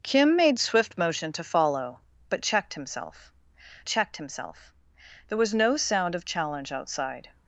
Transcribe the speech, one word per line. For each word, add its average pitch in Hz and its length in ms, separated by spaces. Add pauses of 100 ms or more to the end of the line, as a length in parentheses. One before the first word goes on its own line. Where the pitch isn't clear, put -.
Kim 294 320
made 311 220
swift - 400
motion 165 340
to 165 120
follow, 139 560 (280)
but - 140
checked - 320
himself - 580 (540)
checked - 300
himself. - 560 (560)
There 214 80
was 214 160
no 226 240
sound 185 360
of 175 120
challenge 147 480
outside. 131 560 (180)